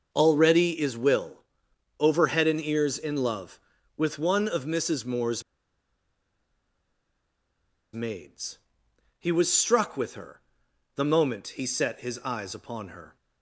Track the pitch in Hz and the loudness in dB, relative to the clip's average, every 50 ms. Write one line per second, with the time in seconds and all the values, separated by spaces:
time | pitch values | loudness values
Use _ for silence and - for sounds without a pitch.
0 | _ _ _ 143 156 160 151 143 156 160 165 170 175 175 165 165 151 135 113 117 | _ _ _ 4 6 6 8 8 6 8 8 6 4 2 0 -2 -4 -4 -2 0
1 | 120 139 131 110 87 78 - - _ _ _ _ _ _ _ _ _ _ _ - | 2 2 2 2 0 -6 -14 -20 _ _ _ _ _ _ _ _ _ _ _ 2
2 | 151 156 147 165 165 131 131 165 156 160 156 156 147 151 151 151 147 143 127 160 | 2 4 6 4 2 4 4 2 2 2 2 0 -2 -2 0 0 0 0 -2 -4
3 | 160 151 147 143 127 120 110 101 92 - - _ _ _ _ _ _ _ _ - | -6 -4 -2 0 0 0 -2 -4 -8 -12 -18 _ _ _ _ _ _ _ _ -2
4 | 156 151 - - 151 175 190 202 208 214 175 151 127 151 160 165 165 - 160 127 | -2 -2 -2 -2 0 0 2 2 0 0 -2 -4 -4 -2 -4 -4 -2 -2 -4 -4
5 | 107 123 123 123 120 117 117 110 - _ _ _ _ _ _ _ _ _ _ _ | -2 -4 -4 -2 -2 -2 -4 -4 -8 _ _ _ _ _ _ _ _ _ _ _
6 | _ _ _ _ _ _ _ _ _ _ _ _ _ _ _ _ _ _ _ _ | _ _ _ _ _ _ _ _ _ _ _ _ _ _ _ _ _ _ _ _
7 | _ _ _ _ _ _ _ _ _ _ _ _ _ _ _ _ _ _ - 113 | _ _ _ _ _ _ _ _ _ _ _ _ _ _ _ _ _ _ -8 -8
8 | 117 113 107 90 92 - _ - - - - _ _ _ _ _ _ _ _ _ | -6 -6 -6 -8 -12 -18 _ -16 -14 -14 -14 _ _ _ _ _ _ _ _ _
9 | _ _ _ _ - 170 170 165 175 - - - - - 226 233 202 - - 139 | _ _ _ _ -4 -2 0 0 2 2 2 0 2 2 2 2 2 -2 -4 -6
10 | 120 - - 110 85 71 - _ _ _ _ _ _ _ _ _ _ _ _ - | -6 -6 -8 -16 -16 -16 -18 _ _ _ _ _ _ _ _ _ _ _ _ -4
11 | 143 147 156 165 156 135 117 101 - - - - 131 120 - - 147 123 - - | -2 2 2 2 2 0 -2 -6 -10 -14 -10 -8 -8 -6 -4 -4 -4 -4 -4 -8
12 | - 123 117 113 - 135 123 110 101 95 - 104 - - 120 110 104 87 - 87 | -10 -10 -10 -8 -8 -8 -6 -6 -8 -10 -12 -14 -12 -10 -10 -10 -10 -12 -14 -18
13 | 82 - _ _ _ _ _ _ | -20 -20 _ _ _ _ _ _